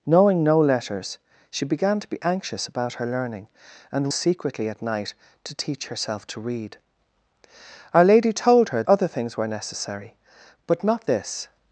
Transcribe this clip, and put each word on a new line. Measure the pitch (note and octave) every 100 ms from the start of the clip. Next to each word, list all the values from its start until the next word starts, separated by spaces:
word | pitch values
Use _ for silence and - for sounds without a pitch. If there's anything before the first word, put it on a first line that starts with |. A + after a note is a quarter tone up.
Knowing | - E3+ G3+ F3+
no | D3+ D#3
letters, | D3+ B2 - G2+ - - _ _ _
she | -
began | C#3 D3+ F#3+ G#3
to | -
be | -
anxious | E3+ F#3+ - G#2 -
about | B2+ B2
her | -
learning, | A#2+ B2+ B2 G#2+ G#2+ _ - - -
and | C#3 C#3
secretly | - F3 F3 C#3+ - A2
at | G#2
night | A2+ G#2+ G2+ - _ _
to | -
teach | D3 - C#3 -
herself | A#2+ - G#2 -
to | -
read. | A2+ A#2+ G#2+ - _ _ _ _ _ _ _ - - - -
Our | E3+
Lady | F#3 A3 A3+
told | G#3+ B3 B3 A3
her | A#2 A2
other | G3 F3
things | - A#2 -
were | A2
necessary, | G#2+ - - - G2+ G#2 _ _ _ - _ -
but | E3+
not | G3+ A3+
this. | - A2+ - - - _ _